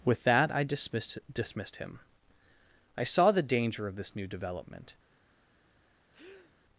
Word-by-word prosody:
With 120 -2 0
that 125 +6 +5
I 145 -1 +1
dismissed 140 -5 0
dismissed - - -4
him. - - -13 1.0
I 120 - -2
saw 180 - +6
the 185 -3 +2
danger 115 -5 -1
of 100 -1 -10
this 100 -3 -8
new 100 -3 -8
development. 95 -2 -11
120 Hz, 125 wpm, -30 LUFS, 100-145 Hz, 1.0 s, saw